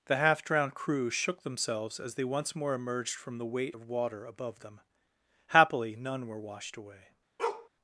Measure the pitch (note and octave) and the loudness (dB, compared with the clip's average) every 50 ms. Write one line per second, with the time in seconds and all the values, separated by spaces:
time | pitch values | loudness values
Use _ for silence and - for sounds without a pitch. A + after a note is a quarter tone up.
0 | _ - C#3 C3 D3+ D#3 D#3 D3+ - - D#3+ D3+ C#3+ C3+ - - - - D3+ C#3 | _ 0 2 4 6 6 4 4 2 2 2 2 2 2 -2 -6 -2 0 2 2
1 | B2 A#2 - - - - F3+ - - - B2+ - - - A2+ A2 A2 A2 - - | 2 0 0 0 -2 -2 -4 -4 -8 -8 -4 -4 -2 -2 -2 -4 -4 -6 -8 -8
2 | - B2 - - C3 B2+ C3+ C#3+ D3+ - - D#3+ D3 C#3+ C3+ B2 B2 B2 B2 B2 | -10 -8 -2 -2 -2 0 0 -2 -2 -2 -4 -2 -2 -2 -2 -2 -2 -2 -2 -2
3 | A#2 - - - - C3+ A#2+ A#2 A#2+ A#2 A#2 B2 C3 - - A2+ A2+ A#2 A#2+ A#2+ | -2 -4 -6 -8 -8 -10 -6 -6 -4 -2 -2 -2 -2 -4 -6 -12 -10 -4 -2 0
4 | A#2+ A#2 A2 G#2 A2 A#2+ G#2+ - C3 A#2+ A2 - - G#2+ G#2 G#2 _ _ _ _ | 0 0 -2 -6 -12 -14 -10 -8 -8 -8 -8 -10 -18 -18 -18 -20 _ _ _ _
5 | _ _ _ _ _ _ _ _ _ - - E3 D#3+ - - B2 A2+ A2+ A2 A2 | _ _ _ _ _ _ _ _ _ 8 10 10 10 10 6 -2 -2 -2 -6 -8
6 | B2+ C3 C3+ C3 B2+ A2+ G#2+ G#2+ G#2+ G#2 G2+ - - - - A#2+ G#2 G2+ G2 F#2+ | -6 -6 -6 -6 -6 -8 -10 -10 -10 -10 -12 -12 -12 -14 -14 -14 -16 -16 -18 -20
7 | F#2 - _ _ _ _ _ - G4+ A4+ G#4 - - - _ _ | -20 -20 _ _ _ _ _ -4 -4 -4 -4 -6 -14 -20 _ _